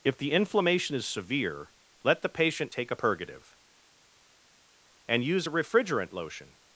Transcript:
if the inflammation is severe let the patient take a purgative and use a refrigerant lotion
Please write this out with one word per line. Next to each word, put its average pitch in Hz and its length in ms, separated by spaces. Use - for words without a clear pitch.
if 135 140
the 139 140
inflammation 175 640
is 120 100
severe 92 640
let 151 200
the 185 60
patient 160 440
take 123 180
a 123 60
purgative 82 640
and 120 160
use 170 240
a 160 60
refrigerant 160 600
lotion 80 460